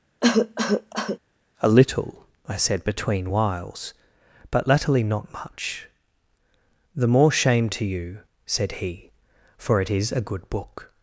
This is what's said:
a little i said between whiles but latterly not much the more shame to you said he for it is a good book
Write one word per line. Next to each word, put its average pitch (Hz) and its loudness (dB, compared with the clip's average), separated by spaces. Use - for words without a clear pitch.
a 113 4
little - 4
i 92 -8
said 95 -2
between 95 -2
whiles 95 -4
but - 0
latterly 135 2
not 107 -4
much - -12
the 123 0
more 131 6
shame 120 2
to - -6
you 92 -6
said - -4
he 92 -10
for 107 0
it 92 -2
is 104 0
a 135 -2
good 98 -8
book - -8